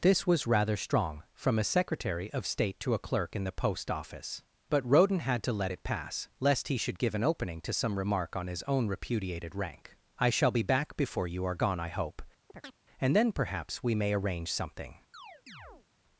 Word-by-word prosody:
This 190 +2 +6
was 175 -9 +3
rather 105 -2 +4
strong 80 -6 0
from 110 - +1
a - - +2
Secretary 105 - 0
of - - -2
State 100 -3 -1
to - - +1
a - - -2
Clerk - - -2
in 95 - -2
the 95 - -3
Post - - -2
Office; - - -6 0.3
but 145 -3 +2
Roden 175 +10 +6
had 125 -6 -1
to 125 - 0
let 95 -3 -1
it 95 - -7
pass - - -4
lest 140 0 +3
he 135 - +1
should 100 - -2
give 115 -4 +1
an 105 - 0
opening 95 - 0
to - - -4
some 110 -6 0
remark 95 -3 -1
on 90 -1 -4
his 90 -1 -5
own 135 -4 +1
repudiated 95 -4 -4
rank. 100 -4 -7 0.2
"I 125 - +4
shall - - +4
be 120 -2 +2
back 135 +5 +1
before 120 - -1
you 90 +2 -4
are 90 -1 -2
gone, 95 -4 +1
I 85 - -4
hope, 85 -3 -5 0.8
and 130 +2 +3
then 225 +3 +6
perhaps 100 - -3
we 120 -2 +1
may 105 -1 +1
arrange 95 -5 -1
something." - - -5
105 Hz, 200 wpm, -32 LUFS, 90-130 Hz, 0.8 s, This